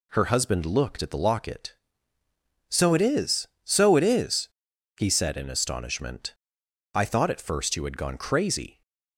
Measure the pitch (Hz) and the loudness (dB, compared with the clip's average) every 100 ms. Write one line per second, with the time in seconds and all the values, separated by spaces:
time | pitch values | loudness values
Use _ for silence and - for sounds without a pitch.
0 | _ - 98 123 127 90 80 110 135 - | _ -2 2 2 2 -2 0 0 0 -4
1 | 78 71 98 113 - - - _ _ _ | -6 0 0 0 -6 -12 -14 _ _ _
2 | _ _ _ _ _ _ _ - 175 165 | _ _ _ _ _ _ _ 2 4 4
3 | 220 285 95 - - _ - - 208 156 | 4 0 -2 -4 -4 _ -2 4 6 6
4 | 185 240 90 - - _ _ _ _ _ | 4 2 0 -4 -4 _ _ _ _ _
5 | 104 - 82 69 69 64 - 62 58 - | 0 2 0 -4 -6 -4 -4 -6 -6 -8
6 | 62 62 - _ _ _ _ _ _ 104 | -8 -8 -12 _ _ _ _ _ _ -2
7 | 101 113 170 - - 76 - - 71 - | 0 0 0 -2 -4 -4 -2 -4 -4 -6
8 | 71 65 - 139 196 - - _ _ _ | -8 -6 -2 0 0 -4 -8 _ _ _
9 | _ | _